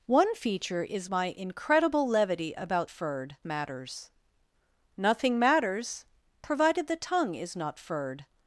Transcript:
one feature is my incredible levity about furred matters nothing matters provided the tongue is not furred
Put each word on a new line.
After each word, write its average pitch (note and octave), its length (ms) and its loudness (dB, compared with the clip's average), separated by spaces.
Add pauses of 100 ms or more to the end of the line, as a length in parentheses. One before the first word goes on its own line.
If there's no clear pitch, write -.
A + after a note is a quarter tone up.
one F4 300 4
feature F#3 480 -2
is F#3 260 -6
my F#3 200 0 (100)
incredible D4 720 2
levity F#3 480 2
about F3 340 -2
furred C#3+ 540 -6
matters C#3+ 640 -8 (880)
nothing A#3+ 420 2
matters A#3+ 680 2 (360)
provided D#4 460 2
the E4 100 -2
tongue D#4+ 380 0
is D#3 200 -10
not D#3 240 -4
furred C#3 460 -6 (220)